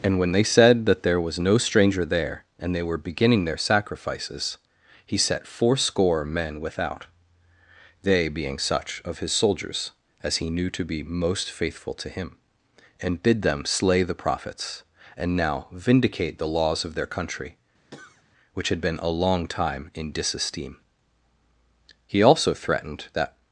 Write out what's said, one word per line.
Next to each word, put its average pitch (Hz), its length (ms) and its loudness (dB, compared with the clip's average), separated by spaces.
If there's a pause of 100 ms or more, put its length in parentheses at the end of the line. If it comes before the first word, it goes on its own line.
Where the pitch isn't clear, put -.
And 98 160 2
when 90 120 2
they 98 120 4
said 117 420 6
that 98 180 2
there 87 180 2
was 82 180 -4
no 95 180 4
stranger 98 480 4
there, 78 380 -4 (160)
and 87 160 -2
they 85 80 -2
were 82 140 -2
beginning 95 480 2
their 78 120 -4
sacrifices, - 1000 -4 (480)
he 98 120 -4
set - 300 0
fourscore 98 800 2
men 78 340 -4
without, 78 460 -6 (960)
they 90 260 2
being 73 280 -4
such - 480 -4
of 85 140 -8
his 82 140 -6
soldiers - 600 -2 (300)
as 78 160 -4
he 82 120 -4
knew 87 200 -2
to 92 140 -6
be 80 200 -6
most 87 460 -2
faithful - 440 -6
to - 160 -10
him, 87 260 -10 (680)
and 90 200 -4
bid 113 200 4
them 73 240 0
slay 92 360 4
the 87 120 0
prophets, - 720 -6 (320)
and 87 200 -2
now 78 360 -2
vindicate 101 680 2
the 80 100 -4
laws 80 360 0
of 80 100 -8
their 78 120 -4
country, - 500 -8 (1000)
which - 140 -4
had 87 120 0
been 82 200 -2
a 85 80 -2
long 87 380 0
time 76 480 -4
in 78 180 -8
disesteem. - 640 -6 (1300)
He 101 140 4
also 117 320 6
threatened, - 580 -4
that - 260 -4 (140)